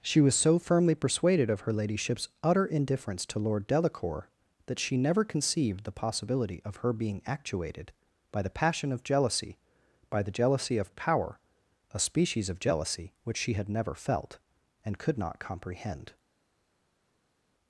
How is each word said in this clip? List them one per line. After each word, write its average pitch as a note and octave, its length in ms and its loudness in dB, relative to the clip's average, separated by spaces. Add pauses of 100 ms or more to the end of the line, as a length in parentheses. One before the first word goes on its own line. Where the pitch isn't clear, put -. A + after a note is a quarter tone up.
She - 180 4
was C#3 120 8
so E3 240 6
firmly E3+ 380 4
persuaded D#3 560 2
of G#2 100 0
her A2+ 120 -2
ladyship's G#2+ 560 -2 (120)
utter F3+ 240 4
indifference C3+ 640 -2
to - 120 -4
Lord G#2+ 280 0
Delacour, C3 640 0 (360)
that - 140 -6
she - 180 0
never E3 260 4
conceived C3+ 600 0
the G#2+ 80 -8
possibility A2 720 -4
of G#2 140 -8
her A#2+ 140 0
being G#2+ 360 -2
actuated F2+ 640 -6 (400)
by G2+ 100 0
the F#2+ 80 -2
passion D#3+ 420 0
of B2+ 120 -4
jealousy C3+ 540 0 (520)
by G#2 140 0
the G2+ 80 -2
jealousy B2+ 460 2
of G2 180 -4
power C3+ 440 0 (540)
a G#2 60 -4
species A2+ 480 0
of F2+ 120 -6
jealousy - 520 -2 (120)
which A#2 140 -4
she - 160 -2
had G2 160 -2
never G#2+ 240 -2
felt, - 460 -4 (460)
and G2+ 120 -4
could D3+ 200 -2
not F#2 220 -4
comprehend. F2+ 720 -10 (1600)